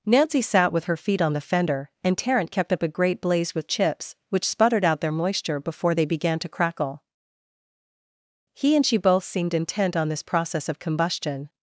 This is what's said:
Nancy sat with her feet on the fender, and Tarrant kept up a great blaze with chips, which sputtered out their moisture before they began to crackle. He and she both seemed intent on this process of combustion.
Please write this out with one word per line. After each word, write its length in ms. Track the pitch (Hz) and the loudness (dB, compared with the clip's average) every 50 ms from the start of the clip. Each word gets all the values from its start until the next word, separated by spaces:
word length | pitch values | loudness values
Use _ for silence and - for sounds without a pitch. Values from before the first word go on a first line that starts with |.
| _ | _
Nancy 360 | 208 226 262 302 311 - 277 | 4 4 4 4 4 2 -2
sat 320 | 220 - - 190 180 165 160 | 0 4 4 4 4 4 2
with 120 | 165 - | -2 0
her 120 | - 170 | 0 -4
feet 240 | 151 - - 196 185 | -2 0 -2 0 2
on 120 | 175 151 147 | 2 0 0
the 80 | 147 | -2
fender, 500 | - - - 180 180 160 143 135 143 _ _ _ - | -2 -2 0 0 2 0 -2 -4 -4 _ _ _ -2
and 140 | 185 185 | -2 -2
Tarrant 320 | - - 247 262 233 170 - | 0 0 0 0 0 0 -2
kept 240 | - 202 175 _ 190 | -2 -4 0 _ 0
up 80 | - | -2
a 60 | 170 | -2
great 340 | 160 - - 180 185 180 - | -4 0 0 0 0 0 -2
blaze 320 | - 180 175 170 170 - - | 0 0 0 0 0 -2 -4
with 140 | 165 151 | -6 -4
chips, 480 | - - - 196 165 - _ - - - _ _ _ | -4 -2 0 0 0 0 _ -12 -18 -18 _ _ _
which 180 | 196 185 - | -2 -2 -2
sputtered 360 | - - - 220 240 233 208 185 | -2 2 2 2 4 4 2 2
out 160 | 170 160 - | 2 2 2
their 120 | - 156 | -2 -2
moisture 480 | 156 160 165 185 196 - - - 151 143 | -2 0 -2 -2 -2 -4 -4 -4 -4 -4
before 340 | 143 165 156 - - 170 165 | -4 -6 -6 -2 0 0 2
they 120 | 170 160 | 2 2
began 340 | 147 170 151 - 165 160 160 | 0 0 0 0 -2 -2 -2
to 100 | - 165 | -4 -8
crackle. 540 | - - 175 165 - - 151 135 139 147 _ _ _ _ _ _ _ _ _ _ _ _ _ _ _ _ _ _ _ _ _ _ _ _ _ _ _ _ _ _ _ | -2 -2 -2 -2 0 -2 -4 -4 -4 -10 _ _ _ _ _ _ _ _ _ _ _ _ _ _ _ _ _ _ _ _ _ _ _ _ _ _ _ _ _ _ _
He 220 | - - 277 302 | -2 2 4 4
and 100 | 302 269 | 4 4
she 120 | - 233 | 2 0
both 280 | 202 - 190 180 190 - | 2 4 4 2 2 0
seemed 280 | - - 185 175 175 165 | -4 -4 -4 -2 0 0
intent 440 | 160 165 - - 214 196 180 - | -2 -2 -4 -2 -2 -2 0 0
on 100 | 170 160 | -2 -2
this 160 | 156 156 - - | -2 -4 -6 -6
process 460 | - - 170 170 - - 156 - - | -2 -2 -2 -2 -2 -6 -6 -4 -4
of 100 | 147 _ | -8 _
combustion. 720 | - 165 156 156 165 175 - - - 156 139 135 143 147 _ _ _ _ | -4 -4 -2 -2 -2 -2 -2 -6 -6 -6 -6 -6 -10 -12 _ _ _ _